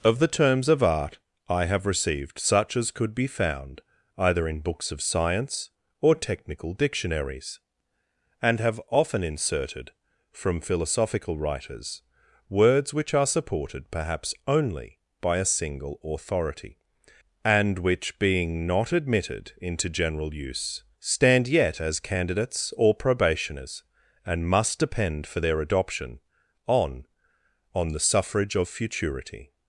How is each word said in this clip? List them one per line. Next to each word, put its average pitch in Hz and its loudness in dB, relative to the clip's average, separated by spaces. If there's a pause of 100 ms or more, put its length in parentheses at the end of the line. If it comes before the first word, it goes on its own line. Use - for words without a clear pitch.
Of 113 6
the 160 4
terms 131 2
of 147 4
art 78 2 (280)
I 90 2
have 95 0
received 78 -2
such - 2
as 120 0
could 110 -2
be 127 -2
found 71 -4 (360)
either 87 4
in 80 -2
books 82 -4
of 76 -8
science 90 -2 (300)
or 156 6
technical 92 -6
dictionaries; 78 -4 (840)
and 117 2
have 113 0
often 127 2
inserted, 73 -4 (400)
from 87 -2
philosophical 90 -2
writers, 71 -6 (480)
words 123 4
which 151 -2
are 139 2
supported - -4
perhaps 80 -4 (140)
only 113 -2 (240)
by 87 2
a 92 0
single 71 -4
authority, 78 -4 (680)
and 104 4
which 90 0
being 85 2
not 92 0
admitted 117 -2
into 87 -4
general 78 -2
use, 67 -8 (160)
stand 127 4
yet 131 2
as 80 -2
candidates 90 -2
or 107 6
probationers, 80 0 (420)
and 85 0
must 101 2
depend 82 -2
for - -4
their 80 2
adoption 73 -2 (460)
on 76 0 (680)
on 85 0
the 78 -4
suffrage 101 0
of 90 2
futurity. 69 -8 (160)